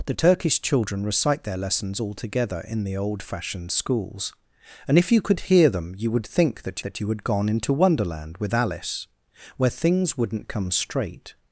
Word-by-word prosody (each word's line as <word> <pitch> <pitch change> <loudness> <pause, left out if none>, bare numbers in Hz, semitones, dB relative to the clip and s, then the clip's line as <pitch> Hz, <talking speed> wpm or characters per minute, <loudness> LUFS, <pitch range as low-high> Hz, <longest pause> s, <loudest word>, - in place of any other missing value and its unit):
The - - -2
Turkish 170 -3 +4
children 105 -8 0
recite 140 +8 +2
their 95 - -5
lessons 95 +1 -1
all 105 -3 -4
together 105 -4 -3
in 110 -1 -3
the 95 -1 -4
old 100 +1 -3
fashioned 85 0 -7
schools, 110 -5 -1 0.5
and 140 - +5
if 175 +5 +5
you 230 -2 +7
could 195 -1 +1
hear 180 -5 +7
them, 90 -5 -6
you 115 +2 -2
would 120 -2 0
think 160 -5 +1
that - - -6
that - - -8
you 105 - -4
had 110 -2 -3
gone 100 +1 0
into 110 +4 0
Wonderland 90 - +1
with 105 0 -4
Alice 115 -8 -1 0.5
where 130 -1 +3
"things 170 +1 +1
wouldn't 115 -3 -3
come 95 -5 -4
straight." - - -2
110 Hz, 190 wpm, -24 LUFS, 100-140 Hz, 0.5 s, you